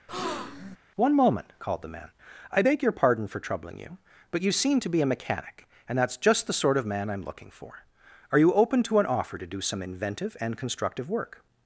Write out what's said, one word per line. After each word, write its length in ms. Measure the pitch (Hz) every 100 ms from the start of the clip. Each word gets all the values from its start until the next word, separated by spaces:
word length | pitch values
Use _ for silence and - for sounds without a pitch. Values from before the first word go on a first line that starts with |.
| - 185 - 302 - 185 190 - _ -
"One 200 | 254 294
moment!" 380 | 247 107 - _
called 240 | - 85
the 60 | 80
man. 240 | 82 80 _ - - -
"I 100 | -
beg 240 | 202 294
your 80 | 247
pardon 340 | - 131 113 107
for 140 | 104
troubling 400 | - 92 85 65
you, 180 | 50 180 _ _ _
but 120 | 170
you 100 | 190
seem 300 | 190 269 277
to 80 | 185
be 100 | 165
a 60 | 139
mechanic, 640 | 123 - 98 - - _ _ -
and 100 | 123
that's 200 | 123 -
just 300 | 214 214 -
the 60 |
sort 220 | - 147 135
of 100 | 107
man 240 | 101 104
I'm 140 | 101
looking 260 | 76 - 98
for. 360 | - - - _ _ - - _
Are 100 | 147
you 140 | 165
open 300 | 196 226 254
to 160 | 226 214
an 60 | 196
offer 320 | 120 - 90
to 100 | 87
do 140 | 98
some 200 | - 104
inventive 540 | 92 92 101 104 214 -
and 160 | 113 110
constructive 520 | 127 - 98 - 131
work?" 360 | 220 - - _ _